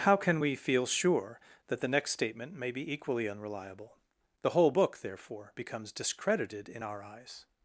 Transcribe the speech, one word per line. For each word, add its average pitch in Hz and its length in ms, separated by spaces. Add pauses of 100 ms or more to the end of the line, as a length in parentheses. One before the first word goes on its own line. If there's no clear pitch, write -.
How 202 140
can 175 260
we 147 160
feel 127 320
sure 120 540 (260)
that 120 140
the 131 80
next 139 240
statement 117 400
may 127 180
be 139 180
equally 127 380
unreliable? 101 720 (460)
The - 80
whole 156 200
book 165 300
therefore 104 560
becomes 113 360
discredited 107 760
in 113 140
our 104 200
eyes. 107 440 (200)